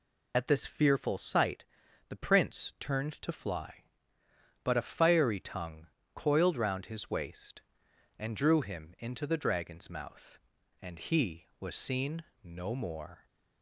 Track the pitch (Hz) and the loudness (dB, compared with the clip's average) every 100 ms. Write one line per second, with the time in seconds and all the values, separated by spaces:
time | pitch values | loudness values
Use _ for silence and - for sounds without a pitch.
0 | _ _ _ 127 - 143 - - 147 139 | _ _ _ -4 2 2 2 2 2 4
1 | - 98 - 180 107 - - _ _ _ | 0 -2 0 2 0 -2 -14 _ _ _
2 | _ - - 190 135 - - _ - 135 | _ -10 4 4 6 -2 -4 _ -4 -2
3 | 147 - - - - 87 80 - _ _ | -2 -6 -8 -6 -4 -4 -6 -16 _ _
4 | _ _ _ _ _ _ - 123 - - | _ _ _ _ _ _ 0 0 0 2
5 | 165 170 131 101 - 95 82 80 80 _ | 6 6 4 0 -4 -8 -8 -10 -20 _
6 | _ - 151 147 180 143 107 95 - 110 | _ -4 2 4 4 2 0 -2 -6 -8
7 | - 87 71 - - - _ _ _ _ | -2 -2 -2 -10 -18 -20 _ _ _ _
8 | _ - 113 107 147 160 104 87 78 - | _ -8 -6 0 4 4 2 -8 -10 -10
9 | 117 123 143 160 120 90 85 82 - 82 | -8 -6 -2 0 0 -2 -4 -12 -10 -8
10 | 71 - - - _ _ _ _ 90 85 | -10 -14 -20 -20 _ _ _ _ -12 -12
11 | - 165 107 82 _ _ 92 - - 127 | 0 0 0 -4 _ _ -6 0 0 0
12 | 135 165 - _ 87 85 92 131 98 80 | -2 -6 -12 _ -14 -8 -6 -4 -4 -6
13 | 78 87 _ _ _ _ | -10 -14 _ _ _ _